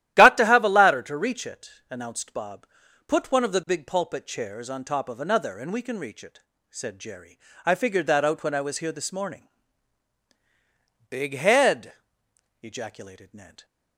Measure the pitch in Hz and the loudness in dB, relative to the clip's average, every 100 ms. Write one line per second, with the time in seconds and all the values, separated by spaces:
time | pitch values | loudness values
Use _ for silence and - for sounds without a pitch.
0 | _ - 233 247 220 240 208 202 196 135 | _ 8 8 8 4 4 6 6 6 6
1 | 117 147 220 151 117 - - _ _ 123 | -6 -6 -6 -6 -12 -14 -20 _ _ -12
2 | 120 113 - 120 104 98 _ _ _ _ | -10 -12 -10 -10 -12 -16 _ _ _ _
3 | - 320 - 262 240 185 - 175 139 180 | -2 -2 0 0 0 -2 -2 -6 -2 -4
4 | 170 143 - - 107 107 120 131 131 143 | -4 -8 -10 -10 -10 -10 -12 -12 -6 -6
5 | 127 117 160 214 - 95 143 226 240 220 | -6 -10 -2 -2 -2 -10 -8 -8 -8 -10
6 | 127 - 95 _ _ _ _ - 120 98 | -10 -14 -20 _ _ _ _ -12 -12 -10
7 | 113 92 87 _ _ - - 180 247 190 | -14 -16 -18 _ _ -6 -2 0 0 0
8 | 160 147 147 156 156 143 143 139 160 151 | 2 2 2 -2 -4 -4 -6 -8 -10 -8
9 | - 190 196 - _ _ _ _ _ _ | -10 -8 -10 -12 _ _ _ _ _ _
10 | _ _ _ _ _ _ _ _ _ _ | _ _ _ _ _ _ _ _ _ _
11 | _ 127 143 135 175 254 254 139 - _ | _ -8 -8 0 2 4 4 0 -8 _
12 | _ _ _ _ _ _ 113 113 110 - | _ _ _ _ _ _ -16 -12 -12 -14
13 | 98 95 95 104 87 78 _ _ _ | -18 -20 -20 -20 -20 -20 _ _ _